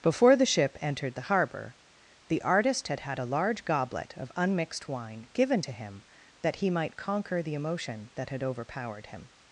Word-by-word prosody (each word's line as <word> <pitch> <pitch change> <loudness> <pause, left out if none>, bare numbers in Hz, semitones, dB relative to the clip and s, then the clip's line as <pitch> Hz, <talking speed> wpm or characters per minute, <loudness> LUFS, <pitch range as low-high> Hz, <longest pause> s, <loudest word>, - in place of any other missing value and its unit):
Before 245 - +8
the 265 -1 +5
ship 145 - +3
entered 140 -3 -3
the 125 0 -9
harbour, - - +1 0.5
the 160 - +1
artist 245 +8 +3
had 145 - -4
had 135 -1 -5
a 125 - -3
large 175 - 0
goblet 145 -6 -2
of 130 -2 -10
unmixed 180 -4 -1
wine 115 -3 -8
given 255 -4 +3
to 140 -2 -6
him, 105 -3 -13 0.4
that 160 - +1
he 195 -1 +1
might 165 -3 -1
conquer 200 -3 -2
the 155 -2 -5
emotion 140 -8 -5
that 130 +1 -7
had 135 -1 -5
overpowered 115 -4 -7
him. - - -16
145 Hz, 185 wpm, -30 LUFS, 125-180 Hz, 0.5 s, Before